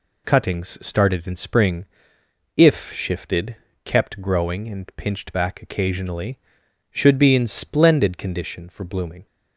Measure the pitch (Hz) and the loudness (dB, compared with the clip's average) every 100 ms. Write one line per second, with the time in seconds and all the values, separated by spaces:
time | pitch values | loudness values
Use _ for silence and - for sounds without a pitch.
0 | _ _ - 135 - 85 85 - - - | _ _ 0 2 2 -6 -8 -12 -4 2
1 | 98 92 87 90 - 120 101 87 - _ | 2 2 -4 -8 0 2 2 0 -10 _
2 | _ _ _ _ _ - 165 - - - | _ _ _ _ _ 6 6 6 -12 -10
3 | - 90 - 87 117 - _ _ - 117 | -6 -6 -2 -4 -4 -12 _ _ -2 0
4 | - - 95 92 85 92 113 98 92 - | 0 -8 0 0 0 -4 -6 -10 -10 -6
5 | 104 101 - 92 90 - - - 95 92 | -6 -6 -4 -2 -2 -4 -10 -2 -2 -2
6 | 92 85 98 131 _ _ _ _ _ - | -4 -6 -6 -10 _ _ _ _ _ 4
7 | 208 135 139 131 120 - - 147 165 156 | 4 6 4 4 0 -4 -4 2 4 4
8 | 101 87 95 90 85 - 85 - 90 95 | 2 0 -6 -4 -8 -12 -16 -12 -6 -6
9 | 85 87 - _ _ | -6 -10 -20 _ _